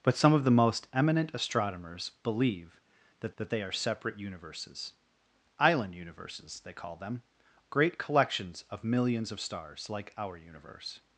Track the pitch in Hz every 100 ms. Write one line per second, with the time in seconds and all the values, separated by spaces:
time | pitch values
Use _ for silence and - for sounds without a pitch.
0 | - - 151 151 131 120 117 110 - 131
1 | 151 160 160 120 - 117 101 90 85 87
2 | - _ 120 110 131 92 85 _ _ _
3 | _ _ 110 - 110 113 98 - 120 107
4 | 117 104 101 92 82 73 - 67 - _
5 | _ _ _ _ _ - 151 160 98 87
6 | 85 80 85 - 76 - 90 87 87 85
7 | 98 120 _ _ _ _ _ 143 160 -
8 | - 147 131 - 92 82 - 101 110 123
9 | 123 117 110 101 - 95 78 76 - 104
10 | 101 - 101 85 82 78 - - - -
11 | _